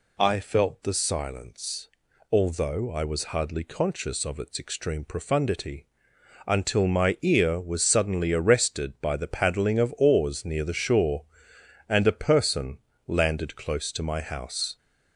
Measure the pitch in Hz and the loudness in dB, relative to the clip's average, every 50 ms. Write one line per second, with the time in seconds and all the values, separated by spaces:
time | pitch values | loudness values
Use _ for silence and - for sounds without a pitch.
0 | _ _ _ - 98 101 104 101 - - - 107 101 92 - _ - 101 95 - | _ _ _ 2 2 2 2 0 -4 0 2 2 2 2 -2 _ -6 -4 -4 -2
1 | - - 92 78 71 67 65 62 62 58 - - - - - - - _ _ _ | -2 -2 -2 -2 -4 -6 -8 -12 -14 -18 -16 -14 -12 -10 -10 -12 -14 _ _ _
2 | _ _ _ _ _ _ - 104 95 90 82 82 82 71 73 90 117 123 80 78 | _ _ _ _ _ _ 2 4 4 2 0 -2 -2 -2 -2 -4 -6 -4 -4 -4
3 | 80 76 78 73 - - - 82 78 73 78 80 78 - - - 160 190 - - | -2 -2 -4 -6 -6 -4 -2 -2 -2 -2 -4 -6 -6 -8 -4 -2 -2 -2 -2 -6
4 | - 71 65 - - 76 71 73 64 _ - - 69 - - - - 87 78 76 | -8 -8 -6 -6 -6 -6 -6 -8 -10 _ -10 -14 -10 -10 -12 -8 -6 -6 -6 -6
5 | 71 - - 82 - - 135 147 147 110 92 - - - 71 69 _ _ _ _ | -6 -8 -8 -10 -2 0 0 0 2 0 -2 -2 -4 -10 -10 -10 _ _ _ _
6 | _ _ _ _ _ _ - - - - 101 98 95 - - 107 95 92 92 92 | _ _ _ _ _ _ -20 -14 -2 0 0 0 0 0 2 2 4 4 4 4
7 | 92 92 - _ - 185 175 113 87 82 82 87 90 85 87 85 - - - 117 | 4 2 2 _ 2 2 4 4 4 4 2 -2 -4 -4 -4 -2 0 2 2 2
8 | 98 101 95 90 85 85 85 82 82 104 123 120 - - _ - 71 69 - _ | 2 0 -2 0 0 2 0 2 6 6 6 6 4 -4 _ -6 -6 -6 -8 _
9 | - 76 73 71 80 - - - 98 92 87 98 98 104 107 113 120 120 - - | -2 -2 -2 -2 -4 -6 -2 2 2 2 2 2 0 2 2 2 0 0 2 4
10 | 135 147 139 95 76 73 71 - - 85 78 78 76 82 85 - - - 123 110 | 4 6 6 4 2 0 -4 -6 -6 -4 -4 -2 -2 -4 -4 -4 0 2 4 4
11 | 87 76 73 73 - _ _ _ _ _ - - - - - _ _ - 107 104 | 4 2 0 -4 -8 _ _ _ _ _ -20 -20 -20 -20 -20 _ _ 0 0 4
12 | 101 107 104 _ - - 151 147 - - - 78 67 67 71 - _ _ _ _ | 4 4 2 _ 2 2 2 4 2 0 -4 -4 -6 -6 -10 -14 _ _ _ _
13 | _ - 85 85 80 80 78 78 80 73 - - - - 76 73 - - - - | _ -2 0 2 2 2 2 -2 -4 -8 -8 -10 -6 -4 -4 -4 -4 -6 -8 -6
14 | 80 78 78 78 76 - 78 67 64 - - - - - - _ _ _ _ _ | -4 -4 -4 -4 -6 -6 -8 -10 -10 -10 -6 -6 -6 -8 -8 _ _ _ _ _
15 | _ _ _ | _ _ _